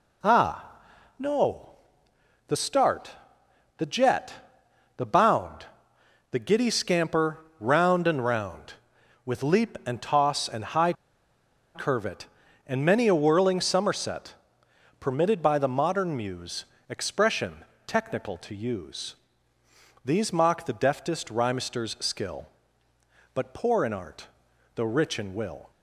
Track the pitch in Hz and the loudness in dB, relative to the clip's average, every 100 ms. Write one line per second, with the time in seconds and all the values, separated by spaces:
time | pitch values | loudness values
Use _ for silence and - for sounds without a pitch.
0 | _ _ 196 226 110 - - - - - | _ _ 4 4 4 -2 -14 -20 -20 -20
1 | _ _ 277 294 143 98 - - _ _ | _ _ -4 0 0 0 -16 -20 _ _
2 | _ _ _ _ _ 147 - 277 220 82 | _ _ _ _ _ -4 0 2 2 2
3 | - - _ _ _ _ _ _ 156 214 | -8 -20 _ _ _ _ _ _ -6 2
4 | 254 - - - - _ _ _ _ - | 4 2 -4 -20 -20 _ _ _ _ -10
5 | 120 165 220 135 87 76 - _ _ _ | 2 4 6 4 -2 -16 -20 _ _ _
6 | _ _ _ 127 110 214 240 - - 175 | _ _ _ -6 0 2 2 -2 0 0
7 | 160 160 160 156 - _ 110 151 180 180 | 2 0 0 -4 -20 _ 2 4 6 4
8 | 170 147 120 117 98 82 - - _ _ | 2 0 0 -2 -4 -12 -20 -20 _ _
9 | _ _ - 123 139 196 226 - - 120 | _ _ -8 -4 2 2 0 -6 -8 -8
10 | - 147 143 143 - 113 104 156 170 170 | 0 2 4 0 -6 -8 -4 0 0 0
11 | _ _ _ _ _ _ _ - - 123 | _ _ _ _ _ _ _ -8 -2 -2
12 | 98 87 - _ _ _ - 131 151 214 | -4 -10 -18 _ _ _ -6 -2 2 4
13 | 233 170 147 165 190 185 - 185 202 - | 4 4 4 4 4 2 0 0 0 -4
14 | - 85 - - _ _ _ _ _ _ | -6 -8 -12 -20 _ _ _ _ _ _
15 | - 131 180 208 151 147 135 127 156 196 | -4 0 0 2 2 2 0 0 0 0
16 | 180 135 101 87 87 - - _ _ 120 | -2 -4 -6 -8 -10 -12 -12 _ _ -8
17 | - - 220 - 98 78 - _ - - | -6 2 2 2 -6 -8 -20 _ -4 -4
18 | - 113 - 87 - 101 117 110 71 - | -2 -8 -8 -12 -12 -8 -6 -6 -8 -14
19 | - - _ _ _ _ _ _ _ _ | -14 -16 _ _ _ _ _ _ _ _
20 | 123 180 214 170 165 170 - 107 131 156 | -2 0 0 2 2 2 -6 2 2 2
21 | - 165 - 113 120 127 - 123 110 - | -6 -6 -4 0 0 0 -6 -6 -8 -6
22 | - - 98 71 78 _ _ _ _ _ | -6 -4 -8 -8 -14 _ _ _ _ _
23 | _ _ _ - 127 - 240 226 127 101 | _ _ _ -6 -6 -4 0 2 0 -4
24 | 82 - - _ _ _ _ - 113 131 | -10 -18 -20 _ _ _ _ -4 0 0
25 | 151 - 101 95 104 69 - _ | 0 -4 -6 -6 -8 -10 -18 _